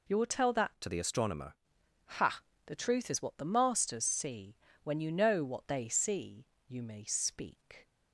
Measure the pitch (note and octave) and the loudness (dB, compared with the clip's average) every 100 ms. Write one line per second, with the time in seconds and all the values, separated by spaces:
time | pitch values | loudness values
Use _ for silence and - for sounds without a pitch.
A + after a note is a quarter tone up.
0 | _ G3+ A#3 - B3+ A#3 G3+ _ - F2 | _ 0 2 4 4 4 0 _ -4 -2
1 | - - G#2+ D#2 C#2 - _ _ _ _ | 0 2 2 0 -6 -14 _ _ _ _
2 | _ - G#3 - _ _ - D#3 - B3 | _ 2 2 2 _ _ -14 -4 0 0
3 | - C#3+ B2+ - D3 A#3 B3+ A#3 - A#2 | 0 -4 -4 -6 0 2 4 2 -2 -2
4 | - - C#3+ A2+ F#2+ - _ _ - D3+ | -2 -2 -4 -8 -12 -18 _ _ -4 -2
5 | D#3 E3 A3 G3 C3+ B2 - C#3 A2+ - | 0 4 4 4 0 -4 -4 -4 0 0
6 | - G3 G#2 G2+ - _ _ B2 A#2 G#2+ | 0 -2 -4 -14 -20 _ _ -8 -8 -10
7 | G#2 - - - F#2 - _ - _ _ | -4 -2 -2 -4 -12 -14 _ -20 _ _
8 | _ | _